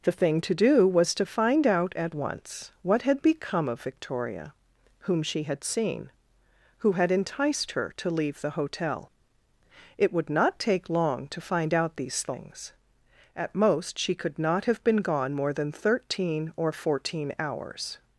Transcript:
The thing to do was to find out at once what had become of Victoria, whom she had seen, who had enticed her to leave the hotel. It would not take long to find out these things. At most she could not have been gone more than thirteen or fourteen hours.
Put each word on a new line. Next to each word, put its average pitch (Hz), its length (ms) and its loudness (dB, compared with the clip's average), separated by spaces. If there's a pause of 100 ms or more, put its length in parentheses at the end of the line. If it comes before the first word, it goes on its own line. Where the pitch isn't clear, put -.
The 180 80 4
thing 160 300 2
to 180 140 0
do 220 320 6
was 175 260 4
to 196 140 0
find 269 400 2
out 185 280 2
at 165 200 -4
once - 580 -8 (120)
what 208 180 2
had 277 200 2
become 196 460 2
of 120 140 -4
Victoria, 120 720 -6 (460)
whom 170 220 0
she 156 220 -4
had 143 180 -4
seen, - 480 -4 (680)
who 208 160 4
had 175 180 2
enticed 277 600 0
her 113 260 -4
to 180 120 -4
leave 156 300 -2
the 147 120 -4
hotel. 147 600 -4 (840)
It 196 160 2
would 165 160 -2
not 196 280 2
take 185 300 0
long 160 400 0
to - 140 -12
find 165 320 0
out 165 240 0
these 139 240 -6
things. - 500 -12 (640)
At - 180 -6
most 185 440 0
she - 180 -2
could - 220 -6
not 165 260 0
have 233 200 0
been 220 140 4
gone 143 360 0
more 143 180 0
than 147 200 -2
thirteen 170 840 -2
or 160 160 0
fourteen 147 680 -2
hours. - 640 -8 (180)